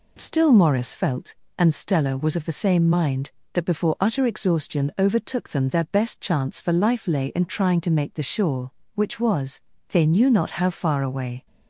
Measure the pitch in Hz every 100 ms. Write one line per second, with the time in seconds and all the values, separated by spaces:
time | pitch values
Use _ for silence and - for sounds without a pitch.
0 | _ - - 311 320 226 165 131 123 -
1 | 165 127 - - - - 170 156 - 175
2 | 139 131 151 165 156 - 202 175 170 175
3 | 156 131 135 - - - 170 165 165 -
4 | 214 - 254 202 190 165 - 147 139 -
5 | 196 226 - 247 - 139 131 170 160 202
6 | 226 - - 151 135 - - 170 208 247
7 | - 143 135 175 180 - 185 175 170 160
8 | 143 - 143 - 185 131 127 - - -
9 | 208 - 233 160 135 - _ - _ 175
10 | 156 175 262 220 - - 180 - 165 143
11 | 135 135 127 123 _ _